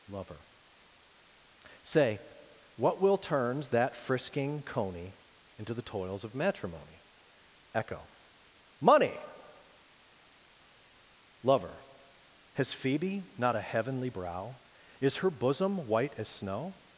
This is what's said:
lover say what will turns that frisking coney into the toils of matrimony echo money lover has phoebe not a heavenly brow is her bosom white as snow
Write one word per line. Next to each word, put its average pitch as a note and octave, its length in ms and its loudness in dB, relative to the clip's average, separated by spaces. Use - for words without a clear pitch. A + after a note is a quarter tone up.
lover F#2 380 -12
say A#2+ 360 2
what D#3+ 260 2
will G3 160 6
turns C#3 520 0
that A#2+ 260 2
frisking C#3 680 -2
coney F#2+ 540 -4
into A2 160 -8
the A#2 80 -4
toils G2 420 -6
of A2 100 -10
matrimony A#2+ 720 -4
echo - 340 -6
money A3+ 380 8
lover A2 420 2
has - 180 0
phoebe F3 640 -2
not B2 200 2
a G#2 60 -2
heavenly B2+ 480 -2
brow F#2+ 500 -6
is C3+ 180 2
her F#3 120 2
bosom D3 580 0
white A#2 300 2
as A2 100 -6
snow A2 480 -6